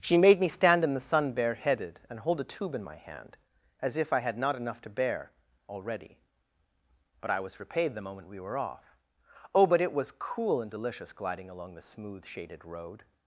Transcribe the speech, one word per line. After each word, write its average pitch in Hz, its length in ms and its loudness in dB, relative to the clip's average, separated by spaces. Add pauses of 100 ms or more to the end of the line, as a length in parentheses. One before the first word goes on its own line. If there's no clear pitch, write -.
She - 160 4
made 185 220 10
me 180 100 2
stand 175 340 6
in 143 120 2
the 131 120 -4
sun 147 260 2
bareheaded 117 640 0 (100)
and 117 100 -10
hold 151 220 0
a 127 40 -4
tube 180 280 -6
in 117 100 -4
my 78 140 -10
hand, 65 400 -14 (460)
as 127 160 -2
if 156 160 0
I 131 60 4
had 120 180 -2
not 135 180 0
enough 120 260 -6
to 107 80 -14
bear, 101 420 -2 (360)
already. 98 520 -10 (1000)
But 101 120 -6
I 95 80 0
was 95 200 -10
repaid 147 360 -2
the 98 120 -8
moment 98 200 -12
we 98 120 -12
were 101 180 -6
off. 90 260 -8 (720)
Oh, 196 100 10
but 170 160 6
it - 100 0
was 139 200 -2
cool 185 500 -2
and 107 80 -8
delicious 110 420 -8
gliding 92 380 -6
along 90 240 -12
the 82 80 -16
smooth, 101 440 -12
shaded 85 380 -12
road! 85 400 -12 (240)